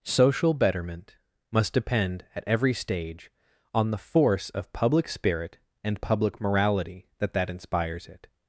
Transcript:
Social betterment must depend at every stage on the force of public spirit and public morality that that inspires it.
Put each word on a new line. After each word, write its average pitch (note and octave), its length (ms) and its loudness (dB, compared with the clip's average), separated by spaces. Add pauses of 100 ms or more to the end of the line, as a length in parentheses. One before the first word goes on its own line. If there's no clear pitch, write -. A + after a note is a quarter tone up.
Social C#3 520 4
betterment F2 600 -2 (340)
must A2 220 2
depend G2 600 0
at - 140 -8
every A#2 260 2
stage E2 560 -6 (420)
on A2 200 2
the G#2 80 -2
force A#2+ 500 2
of - 240 -8
public C#3+ 340 0
spirit E2+ 520 -4 (240)
and G#2+ 180 -4
public G#2+ 400 -2
morality G2+ 680 0 (100)
that - 160 -4
that F#2 160 0
inspires E2+ 560 -6
it. - 240 -20 (180)